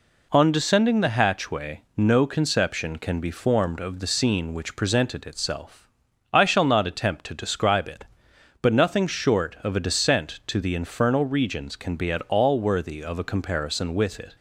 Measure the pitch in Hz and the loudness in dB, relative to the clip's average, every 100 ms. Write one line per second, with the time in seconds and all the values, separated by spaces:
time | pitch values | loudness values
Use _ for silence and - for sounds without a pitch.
0 | _ _ _ 143 156 151 - 202 226 226 | _ _ _ 4 6 4 2 4 4 2
1 | 165 117 104 92 - 76 73 78 _ - | 2 4 2 2 -6 -6 -8 -12 _ 2
2 | 107 120 139 - 147 117 90 - 82 80 | 4 6 4 0 0 2 0 -2 -6 -6
3 | - 87 85 82 127 120 90 82 90 92 | -4 -2 -4 -2 2 2 2 -2 -8 -6
4 | 92 - 123 98 80 82 - - 101 117 | -4 0 0 0 -2 -6 -10 -4 0 2
5 | 127 80 - - - 71 78 - _ _ | 0 -4 -12 -8 -8 -8 -10 -20 _ _
6 | _ _ _ 156 190 196 151 117 92 - | _ _ _ 2 2 2 4 2 2 -2
7 | 107 78 - 82 - - 104 98 82 - | -2 -2 -12 -10 -8 -2 2 0 -2 -14
8 | - _ _ _ _ _ 123 113 175 208 | -20 _ _ _ _ _ 2 4 2 2
9 | 185 - - 101 80 - 107 95 90 - | -2 0 2 2 0 -6 -4 -2 -2 0
10 | - 123 78 - - 104 90 87 85 - | 2 0 -2 -14 -4 -2 -2 -4 -6 0
11 | 120 135 139 143 117 80 71 - - 82 | 2 2 0 0 -2 -4 -10 -8 -6 -4
12 | 87 82 - 101 131 135 104 95 78 76 | -2 -4 0 2 2 2 0 0 -2 -10
13 | 78 87 87 101 90 82 76 - 87 87 | -8 -6 -4 -4 -2 -4 -4 -4 -4 -2
14 | 104 - - - | -2 -4 -16 -16